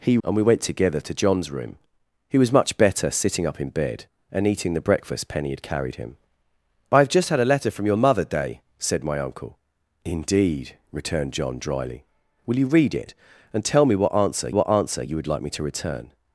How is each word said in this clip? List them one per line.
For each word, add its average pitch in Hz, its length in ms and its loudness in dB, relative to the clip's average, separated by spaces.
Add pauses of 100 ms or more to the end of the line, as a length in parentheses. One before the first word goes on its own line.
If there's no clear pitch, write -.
He 123 220 4
and 101 140 0
we 107 60 2
went 110 180 4
together 80 400 0
to - 140 -10
John's 92 360 0
room. 60 260 -10 (520)
He - 80 0
was 131 220 6
much - 180 0
better 98 320 2
sitting 87 380 -2
up 71 120 -6
in 67 120 -4
bed, 67 340 -4 (260)
and 98 160 0
eating 98 280 0
the 78 120 -2
breakfast - 400 0
Penny 73 220 -4
had 67 140 -8
carried 65 320 -6
him. 60 220 -12 (760)
"I 131 80 8
have 143 100 6
just 180 220 2
had 147 80 2
a 120 120 2
letter 135 200 2
from 101 160 -4
your 107 160 2
mother, 117 220 4
Day," 67 360 -4 (160)
said 78 260 -4
my 73 160 -4
uncle. 65 380 -10 (480)
"Indeed!" 85 720 0 (140)
returned 73 420 -6
John 65 240 -6
dryly. 64 480 -6 (400)
"Will 120 140 -2
you 135 80 2
read 143 260 4
it, - 220 -8 (400)
and 107 100 -2
tell 147 220 4
me 113 80 4
what 95 200 2
answer 98 360 0
what 95 200 2
answer 95 360 0
you 71 140 -6
would 71 100 -6
like 73 160 -2
me 76 80 -8
to - 100 -8
return." 69 480 -6 (240)